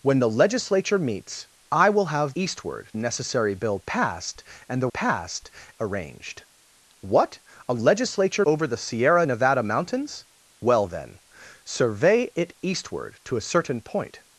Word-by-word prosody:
When 135 0 +4
the 125 -2 +4
legislature 200 - +3
meets 120 - -5 0.2
I 205 - +7
will 205 -2 +2
have 150 -2 -1
eastward 180 -1 -6
necessary 110 -2 -1
bill 100 -1 -3
passed - - -3 0.3
and 130 +1 -3
the - - +2
passed 120 - -3 0.3
arranged." 95 - -7 0.6
"What, - - +2 0.3
a 125 - +1
legislature 200 - +3
over 155 +2 +2
the 120 - -4
Sierra 170 +9 +4
Nevada 130 -2 +3
Mountains?" 250 - -3 0.3
"Well, - - +3
then, - - -12 0.4
survey 160 - +2
it 170 0 -3
eastward 405 - -6
to - - -3
a - - -2
certain 145 -8 0
point!" - - -7
145 Hz, 135 wpm, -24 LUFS, 115-190 Hz, 0.6 s, I